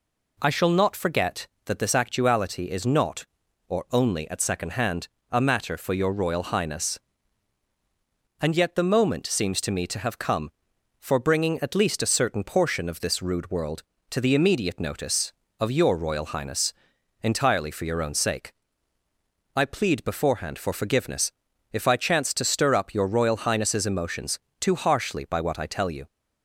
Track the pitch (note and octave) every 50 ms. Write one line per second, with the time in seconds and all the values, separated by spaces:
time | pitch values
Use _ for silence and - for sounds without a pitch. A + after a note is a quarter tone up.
0 | _ _ _ _ _ _ _ _ - D3 D3 - F3+ E3+ F3 F3+ G3+ - - -
1 | - F3+ D3+ A#2 F#2 F2+ - - - _ _ _ _ - G#2 - A2+ G2+ - C3
2 | A#2+ - - - B2 B2 A#2+ A2 G2 F2+ - - F2+ - F2+ F#2 F2+ A#2+ C#3+ D#3
3 | A#2+ D#2 - - - _ _ _ _ _ _ _ _ _ F#2+ F2 - _ - B2
4 | B2+ A#2 F2+ D#2+ D#2 - F2+ - - - F#2+ - - E2+ - C3 A#2+ G2+ F2 F2
5 | - - _ _ _ _ - A#2+ C3 C#3 B2+ A2 - - E2+ D#2+ - - F#2+ F#2+
6 | F#2+ F#2+ G2 G2+ F#2+ E2+ E2+ F2 F2+ - - G2 F2 D#2 D2 E2+ - - - -
7 | _ _ _ _ _ _ _ _ _ _ _ _ _ _ _ _ _ _ _ _
8 | _ _ _ _ _ _ _ _ - D3+ D#3+ E3+ F3 E3+ _ - F3 F3+ G3+ A3+
9 | A3 E3 F#2+ D2+ - - - - G#2+ F#2+ F#2 - - - G2+ F#2 F2+ - - G#2+
10 | - A#2+ - _ - - A2+ E2+ D2+ D2 _ _ _ _ _ _ _ _ _ _
11 | - - C#3 B2+ A#2+ D#3 D#3+ D#3 D#3+ D#3+ D#3+ C#3+ C#3+ C#3+ - F#3+ A3 E3+ - -
12 | - - - - B2+ G#2+ - G#2+ F#2+ - - F#3 F3 - - - F2 F2 E2 -
13 | - E2+ - - F#2+ F2+ F2+ F2 E2 - F#2 E2+ D#2+ D2+ D#2 - _ _ _ _
14 | _ _ - C3 A#2 C3 C3+ C#3 E3 G3+ F#3+ C3+ G2 F2 - - E2+ D2 D2 -
15 | D2+ D2 - - - - _ _ _ _ _ _ A2+ A2 B2+ D#3 F3 C3+ F#2+ D#2+
16 | E2 D#2 D#2 D2 D#2 - - D#2 C#2+ C#2 C#2 - - - - _ _ _ _ _
17 | _ _ _ _ - A2 A2 - C3+ C3 A2 F2 D2 D#2 - - E2+ D#2+ E2 E2+
18 | D#2+ D2 D2 - - G#2+ D#2 C2 - - _ _ _ _ _ _ _ _ _ _
19 | _ _ _ _ _ _ _ _ _ _ _ C3 C#3 - - - G#3+ G3 D3+ A2+
20 | - - - - - C#3+ B2 - F2+ D#2 C#2 - - G2 F2 - A2 G2+ C3 B2
21 | - - C#2+ - - - _ _ _ _ _ _ _ _ - G#2+ - C3+ B2 B2
22 | - - F3 D#3 C3+ - - - B2 - - - D3+ C#3+ B2+ G2+ F#2+ - - G#2
23 | G2 F#2+ G#2 A#2 A#2+ A2+ A2+ G#2+ - A#2+ A2+ G#2+ G#2+ - - G#2+ F#2+ G#2 G2 F2+
24 | E2+ E2+ - - - - - - _ _ _ _ - G3 F3+ - - E3 D3+ B2
25 | - - - D2 C#2 _ F2 E2 E2 E2+ D#2+ - D#2 D2+ - - G2 F2+ D#2 C2+
26 | C#2 _ _ _ _ _ _ _